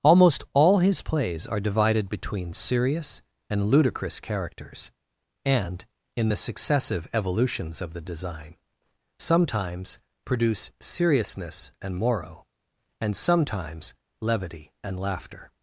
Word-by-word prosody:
Almost 175 -3 +8
all 170 +8 +7
his 190 +1 +3
plays 110 - -2
are 105 - -3
divided 105 0 +1
between 90 -4 -6
serious 130 - +1 0.3
and 100 -1 0
ludicrous 135 +4 +3
characters, - - -7 0.5
and, 95 -10 0 0.3
in 110 -2 +1
the 105 - +1
successive 130 - +2
evolutions 95 -5 -1
of 85 -3 -7
the 85 - -8
design, 85 -2 -9 0.6
sometimes 105 - 0 0.3
produce 115 -5 0
seriousness 125 - +1
and 95 -2 -6
morrow, 110 -5 -2 0.6
and 105 -2 -1
sometimes 100 - +1 0.3
levity 95 -9 -3
and 95 -2 -6
laughter. 95 -1 -7
105 Hz, 110 wpm, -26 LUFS, 90-130 Hz, 0.6 s, Almost